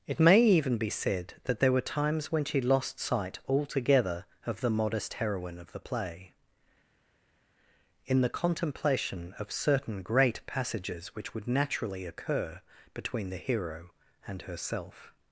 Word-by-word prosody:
It - - -4
may 170 +7 +10
even 160 - +5
be 110 -1 -1
said 90 -3 -2
that 125 -3 -1
there 130 -1 +6
were 130 +3 0
times 150 +1 0
when 160 -2 +2
she 140 - +1
lost 130 +1 +1
sight 100 -7 -2
altogether 135 -9 +2 0.2
of 115 -2 -4
the 125 - +2
modest 110 -1 -1
heroine 90 -6 -3
of 85 - -16
the - - -7
play, 90 +1 -6 1.7
in 130 0 +3
the 125 - +3
contemplation 140 - -1
of 105 -1 -7
certain 135 -9 0
great 120 +5 +3
passages 105 -8 -4
which 105 +1 -9
would 110 0 -7
naturally 120 -8 -1
occur 85 - -4 0.3
between 105 -5 -4
the 95 - -6
hero 85 -7 -4 0.4
and 95 -2 -8
herself. 85 -2 -7
115 Hz, 145 wpm, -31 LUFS, 95-135 Hz, 1.7 s, may